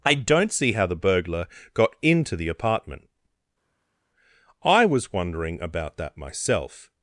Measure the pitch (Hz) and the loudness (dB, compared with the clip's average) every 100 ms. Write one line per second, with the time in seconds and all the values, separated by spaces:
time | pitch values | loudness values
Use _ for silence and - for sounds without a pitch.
0 | 143 147 123 156 220 - 131 104 92 85 | 2 0 4 2 2 0 0 2 0 0
1 | 98 92 85 82 85 - - - 110 - | 2 0 0 -6 -8 -14 -8 0 0 2
2 | 156 165 151 85 80 80 113 110 - 67 | 2 2 0 -4 -4 -4 -2 -2 -6 -16
3 | _ _ _ _ _ _ _ _ _ _ | _ _ _ _ _ _ _ _ _ _
4 | _ _ _ _ _ _ - 208 226 135 | _ _ _ _ _ _ 2 4 4 2
5 | - 98 87 82 82 82 87 85 76 - | -2 -4 -4 -4 -6 -6 -6 -6 -8 -10
6 | 76 - 69 - - 107 65 - - _ | -12 -12 -14 -8 -2 -2 -4 -14 -20 _